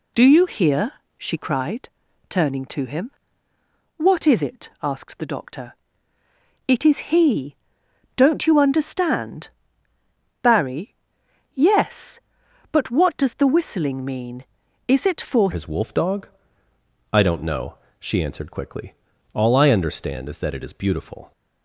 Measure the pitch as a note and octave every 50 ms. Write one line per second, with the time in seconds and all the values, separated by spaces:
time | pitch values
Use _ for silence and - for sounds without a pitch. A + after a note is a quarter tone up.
0 | _ _ _ A3+ B3 C4+ C#4+ E4+ F#4 F4 - - F#3+ D3+ C#3 C#3+ G3 C#4 - _
1 | _ _ _ _ - - - D3+ - - D3+ C3+ C3 C#3+ G#3 B3+ - - _ _
2 | _ _ _ _ _ _ - F#3+ D#3+ C#3 C3+ C3 C3 - - D#3 C3+ A#2 C3+ D#3+
3 | G3+ C4+ _ _ _ _ _ _ _ _ _ _ _ _ _ _ _ _ _ -
4 | D#4 F#4+ F#4+ - - D#4 B3+ E3+ D3+ B2+ - _ - - _ _ - D3 C3+ -
5 | - - - - E3 C#3 C#3+ C3 - - - - B2 A#2+ - _ _ _ _ _
6 | _ _ _ _ _ _ _ _ _ _ _ _ _ - C4 A#3 - D#4 C#4+ -
7 | - - D4+ F4 E4+ D4+ A3 D3+ C3 D3 _ _ _ _ _ _ _ _ _ _
8 | _ _ _ - B3+ D4+ D4+ - - D#4+ D#4 D4+ C#4+ C#4 C4+ D#4+ D4 - - -
9 | F4+ E4 A3+ C3+ A2+ G#2+ C3 D3+ - - _ _ _ _ _ _ _ _ _ _
10 | _ _ _ _ _ _ _ _ - A#3+ A#3 G3 C#3+ B2+ B2+ D3 G#3 _ _ _
11 | _ _ _ _ _ _ _ _ _ _ _ C4 C4+ F#4 G#4+ - F3+ - - -
12 | - - - - _ _ _ _ _ _ _ _ _ _ - G#3 - - A#3 C4+
13 | F#4 F4 - - C#4+ B3 - - C#4+ C4+ C4 E4+ D#4+ - - F#3+ D#3 C#3 C3 C3+
14 | C3 C3+ C3 B2+ B2 A#2+ A#2+ B2 - _ _ _ _ _ _ _ _ - C4 C4+
15 | - - A#3 - - - - A#3+ G3+ F#3+ - E2+ - - D2+ E2 A2 - _ -
16 | D#3+ F#3 G3 G3+ - _ _ _ _ _ _ _ _ _ _ _ _ _ _ _
17 | _ _ - G#2+ G2+ F2+ E2+ D2 D#2 E2 D2+ C2 B1 C#2 - _ _ _ _ _
18 | - - - F#2 E2 D2 - - D2+ D2+ - - C#2 - - - - - _ _
19 | _ _ _ _ _ _ _ - B2+ A#2 B2 C3+ D3 D3 A#2+ G2 E2 D#2 - -
20 | - D2+ C#2 B1 C2 C#2+ D2 - - D#2 C#2 C2 B1 C2 - _ F#2+ G2 F2 D2+
21 | - - - - - - _ _ _ _ _ _